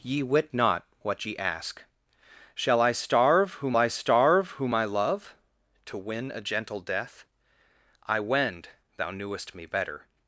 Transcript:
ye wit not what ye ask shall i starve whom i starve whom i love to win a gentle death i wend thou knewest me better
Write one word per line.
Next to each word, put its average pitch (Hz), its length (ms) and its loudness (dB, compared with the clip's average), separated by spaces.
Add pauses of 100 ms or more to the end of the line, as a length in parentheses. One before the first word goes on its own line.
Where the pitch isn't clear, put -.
ye 139 200 -2
wit 143 280 2
not 113 360 2 (140)
what 104 240 -4
ye 107 120 -8
ask 85 460 -6 (720)
shall 120 260 2
i 120 100 4
starve 147 640 4
whom 127 220 0
i 117 100 6
starve 143 640 4
whom 123 220 -2
i 110 100 2
love 104 520 -2 (500)
to - 100 -10
win 110 360 -8
a - 80 -10
gentle 107 400 -6
death 95 440 -6 (840)
i 110 100 0
wend 107 520 -2 (260)
thou 87 160 -4
knewest 98 420 -8
me 87 100 -14
better 82 440 -6 (180)